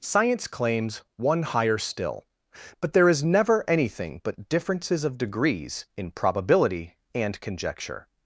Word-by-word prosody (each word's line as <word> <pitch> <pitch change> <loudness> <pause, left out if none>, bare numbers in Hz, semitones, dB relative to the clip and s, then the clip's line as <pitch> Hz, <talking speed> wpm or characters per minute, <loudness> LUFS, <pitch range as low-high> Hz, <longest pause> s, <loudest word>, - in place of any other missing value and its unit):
Science 230 +3 +2
claims 115 -2 -2
one 155 +8 +1
higher 115 -6 +1
still. 105 - -5 0.6
But 175 -4 -3
there 175 -2 +8
is 165 -5 +4
never 215 +6 +4
anything 150 - 0
but 105 -1 -7
differences 170 0 -1
of 135 -5 -3
degrees 110 - -2
in 95 -4 -8
probability 90 -2 +1 0.2
and 105 -5 -3
conjecture. 95 -6 -7
125 Hz, 130 wpm, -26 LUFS, 105-170 Hz, 0.6 s, there